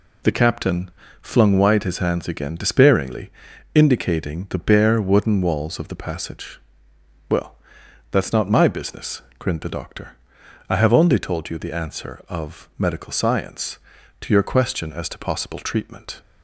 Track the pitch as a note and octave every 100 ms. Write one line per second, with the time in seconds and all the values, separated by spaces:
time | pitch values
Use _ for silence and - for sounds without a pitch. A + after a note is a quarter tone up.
0 | _ _ B2 - A#2+ A2+ G2+ F2 F#2+ -
1 | - - - B2 G#2+ G2 G2+ G#2+ F#2+ F2
2 | F2+ E2+ E2+ E2 C#2+ E2 - - C#3+ G2+
3 | C2 A#1 - - - - - D3+ D3+ B2+
4 | - E2 D2 D#2+ G2 F2+ - G#2+ G#2+ A2+
5 | F#2+ G2+ A2+ G#2 F2+ D#2 D#2 - D#2 F2
6 | - E2+ - - - - _ _ _ _
7 | _ _ _ G#2+ - _ _ - - -
8 | _ G2 - A2 F#2+ A#2 D#3+ E2+ D2+ -
9 | - - _ _ - D#2+ - D2 - -
10 | - - _ _ - - _ F#2+ G#2+ B2
11 | F3 B2 - E2+ - E2 F2 E2 D#2+ -
12 | - - - F2 D#2 D#2+ - - F#2 E2
13 | - - A2+ A#2+ G1+ - - - _ -
14 | _ _ - G2+ - B2+ A#2+ - D#2+ D2
15 | E2+ - - D#2+ - D#2 - A2+ - -
16 | - - _ _